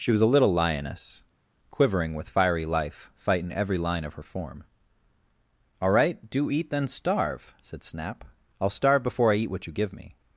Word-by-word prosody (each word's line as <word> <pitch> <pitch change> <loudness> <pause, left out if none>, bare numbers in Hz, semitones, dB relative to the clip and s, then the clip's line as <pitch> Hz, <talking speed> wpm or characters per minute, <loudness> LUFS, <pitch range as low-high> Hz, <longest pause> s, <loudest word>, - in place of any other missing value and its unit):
She - - -3
was 110 -2 +4
a - - +8
little 130 -1 +6
lioness, 80 -5 -2 0.5
quivering 90 - +2
with 75 - -8
fiery 90 -4 +2
life, 80 -2 -3
fight 90 -2 0
in 90 - -7
every 95 0 -1
line 85 -2 -2
of 75 - -9
her - - -13
form. - - -10 1.2
"All 95 +1 +3
right, 110 - +3
do 135 +5 0
eat 155 +2 -2
then 145 -2 -1
starve!" 130 -1 -1
said - - -13
Snap. - - -7 0.3
"I'll 95 - +2
starve 135 +6 +4
before 120 -3 +3
I - - +3
eat 110 +2 -1
what 95 -1 -6
you 85 - -11
give 105 +4 -2
me." - - -17
95 Hz, 190 wpm, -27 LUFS, 85-125 Hz, 1.2 s, a